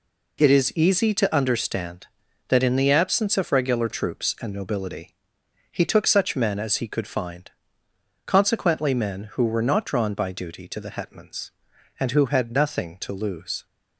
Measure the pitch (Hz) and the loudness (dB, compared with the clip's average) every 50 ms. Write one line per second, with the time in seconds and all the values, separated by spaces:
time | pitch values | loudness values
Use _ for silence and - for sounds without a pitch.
0 | _ _ _ _ _ _ _ - 151 131 139 139 127 - - 160 160 185 190 - | _ _ _ _ _ _ _ 4 6 6 6 6 4 0 0 2 2 2 4 2
1 | 226 220 202 - 214 - - 147 135 131 120 110 - - - 95 87 87 87 90 | 0 0 2 2 0 2 2 2 2 2 0 -2 -2 -4 -4 -4 -4 -6 -10 -14
2 | - _ _ _ _ _ _ _ _ _ 131 123 131 123 127 135 135 139 143 156 | -20 _ _ _ _ _ _ _ _ _ 2 2 4 2 2 2 2 4 4 4
3 | 185 - - - 220 202 - 196 - - 151 135 127 131 123 117 117 113 - - | 2 0 -2 -4 -2 0 0 -2 0 2 2 2 2 2 0 0 0 -2 -2 -2
4 | - 90 85 _ - - - - - 107 101 101 95 98 107 98 95 90 85 82 | -4 -4 -4 _ -6 -6 -6 -6 -8 -6 -6 -6 -4 -2 -2 -4 -2 -6 -8 -10
5 | 82 _ _ _ _ _ _ _ _ _ _ _ _ _ _ - 165 - - 214 | -12 _ _ _ _ _ _ _ _ _ _ _ _ _ _ -2 0 2 2 2
6 | 202 - - 202 - - - 131 120 107 101 101 107 110 - - - - - 117 | 2 4 2 2 2 2 0 0 0 0 0 -2 -4 -4 -4 -4 -6 -4 -4 -6
7 | 104 - - 107 92 87 87 87 90 - _ _ _ _ _ _ _ _ _ _ | -6 -2 -4 -4 -4 -4 -10 -12 -18 -20 _ _ _ _ _ _ _ _ _ _
8 | _ _ _ _ _ - - 190 202 - 233 - - 180 160 - 156 143 131 123 | _ _ _ _ _ 4 4 4 4 4 -2 0 0 0 0 2 0 0 0 0
9 | 110 101 95 95 107 104 - - 120 113 113 113 113 127 151 170 - - - 123 | 0 -2 -4 -6 -10 -8 -2 0 0 2 2 0 0 2 0 0 -2 0 0 0
10 | 110 104 101 - 98 95 92 - 92 85 - - 92 - - 104 101 101 - - | 0 0 0 -2 -4 -4 -4 -6 -8 -8 -8 -12 -12 -8 -8 -8 -8 -6 -8 -8
11 | 95 _ - - 78 - - - - - _ _ _ _ _ _ _ _ _ - | -8 _ -14 -20 -20 -14 -14 -14 -14 -14 _ _ _ _ _ _ _ _ _ -2
12 | 135 123 120 147 143 120 143 135 120 117 117 131 151 - - - 95 82 85 92 | -2 2 2 2 2 4 2 0 0 2 0 0 0 0 0 -6 -6 -6 -10 -10
13 | - - 101 95 107 104 92 82 87 - - - - _ _ _ _ _ _ | -8 -8 -4 -4 -2 -4 -4 -6 -8 -10 -10 -10 -10 _ _ _ _ _ _